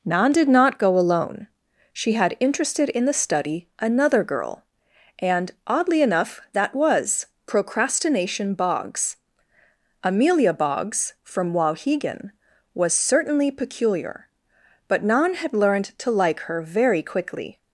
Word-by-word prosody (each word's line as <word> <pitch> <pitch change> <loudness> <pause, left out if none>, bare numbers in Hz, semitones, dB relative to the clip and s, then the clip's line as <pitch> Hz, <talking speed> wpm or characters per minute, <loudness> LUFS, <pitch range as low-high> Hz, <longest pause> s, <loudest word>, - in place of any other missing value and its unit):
Nan 190 +10 +3
did 315 -1 +4
not 260 +1 +6
go 190 -3 +3
alone. 175 +4 0 0.5
She 225 - -1
had 185 -6 +1
interested 285 +2 0
in 240 0 -1
the 285 - +2
study 160 - -1
another 245 +7 +3
girl, - - -6 0.6
and 180 0 -1 0.2
oddly 340 -2 +1
enough 175 - +1
that 200 0 0
was 300 +4 +1 0.2
"Procrastination 205 - 0
Boggs." 180 -2 -2 0.9
Amelia 230 - +3
Boggs, 155 +6 -2
from 180 -3 -4
Wauhegan, 190 - -2 0.4
was 175 -2 +1
certainly 285 - +2
peculiar; 245 -5 -4 0.6
but - - 0
Nan 275 - +3
had 320 -6 -6
learned 200 -1 +1
to 250 - -4
like 185 -8 +1
her 165 0 -6
very 190 +2 +1
quickly. 185 +1 -7
210 Hz, 120 wpm, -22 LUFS, 180-275 Hz, 0.9 s, not